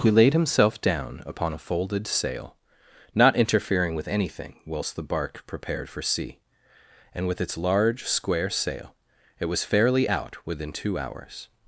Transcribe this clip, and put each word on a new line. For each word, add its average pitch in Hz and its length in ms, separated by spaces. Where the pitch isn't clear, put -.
He 117 60
laid 113 240
himself 147 480
down 69 460
upon 85 260
a 76 60
folded 95 480
sail, - 480
not 120 220
interfering 98 580
with - 140
anything 95 480
whilst 78 300
the 80 80
bark 76 420
prepared 80 440
for - 120
sea; - 380
and, 92 140
with 90 120
its - 180
large 98 480
square 90 440
sail, - 460
it 90 60
was 85 180
fairly 127 460
out - 380
within 76 260
two 98 260
hours. - 520